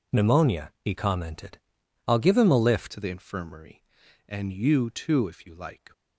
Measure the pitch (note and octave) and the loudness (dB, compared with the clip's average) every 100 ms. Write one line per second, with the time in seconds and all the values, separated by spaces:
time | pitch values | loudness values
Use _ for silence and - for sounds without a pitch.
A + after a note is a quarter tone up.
0 | _ A2+ G#2 C#3+ D3+ E2 C#2+ _ G#2+ F#2 | _ 2 4 4 2 0 -8 _ -8 -4
1 | G#2 F#2 E2 D#2+ G2 - _ _ _ _ | -2 -2 -6 -10 -16 -20 _ _ _ _
2 | - A#2+ C3+ G#3 G#3+ B2+ A2+ G#2+ - - | 0 2 4 4 4 6 4 2 -4 -8
3 | F#2+ F2 - F#2+ E2 D#2 D#2 - _ _ | -8 -8 -10 -10 -10 -14 -20 -20 _ _
4 | _ _ _ G2+ G2 F#2 B2 D3 A#2 - | _ _ _ -8 -6 -2 0 2 0 -6
5 | - D3 G2 - F2 E2 D#2+ - - _ | -2 0 0 -6 -20 -14 -14 -14 -20 _
6 | _ | _